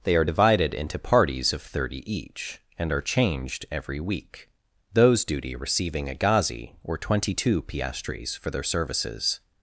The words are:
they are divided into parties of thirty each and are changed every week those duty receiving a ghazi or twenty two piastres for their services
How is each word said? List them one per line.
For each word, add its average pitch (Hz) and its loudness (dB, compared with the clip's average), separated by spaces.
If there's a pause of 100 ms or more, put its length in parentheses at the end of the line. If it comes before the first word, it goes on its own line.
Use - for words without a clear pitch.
they 90 4
are 80 6
divided 87 4
into 73 -6
parties 71 2
of 76 -8
thirty 65 -6
each - -8 (180)
and 80 0
are 71 2
changed 73 -2
every 71 -6
week - -6 (440)
those 117 6
duty 64 -4
receiving 73 -4
a 67 -6
ghazi 95 0
or 82 -4
twenty - 0
two 95 2
piastres 65 -6
for - -6
their 71 -4
services 65 -4 (220)